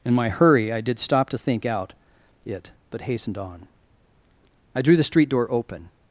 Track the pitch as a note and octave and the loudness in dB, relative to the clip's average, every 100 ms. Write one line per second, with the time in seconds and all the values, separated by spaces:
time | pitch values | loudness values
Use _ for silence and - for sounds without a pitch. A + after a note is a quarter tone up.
0 | A#2+ B2 A2+ - E3+ C3+ G#2+ A2+ A#2 A#2 | 2 0 0 4 6 6 2 -4 -4 -4
1 | - C3+ C3+ B2+ - A2+ A#2+ G#2+ F#2+ - | 0 0 0 -4 -4 -4 -2 -6 -8 -16
2 | _ _ _ _ A#2 F#2+ - _ _ A#2 | _ _ _ _ -12 -12 -14 _ _ -10
3 | A#2+ A#2+ - G2+ F#2+ F2+ F2 _ _ _ | -6 -6 -6 -8 -10 -14 -20 _ _ _
4 | _ _ _ _ _ _ _ B2+ C3 E3+ | _ _ _ _ _ _ _ -2 4 4
5 | C#3+ E3 C#3+ C3 A#2+ A#2+ - E2 F2 _ | 4 2 2 0 0 -2 -4 -14 -16 _
6 | _ | _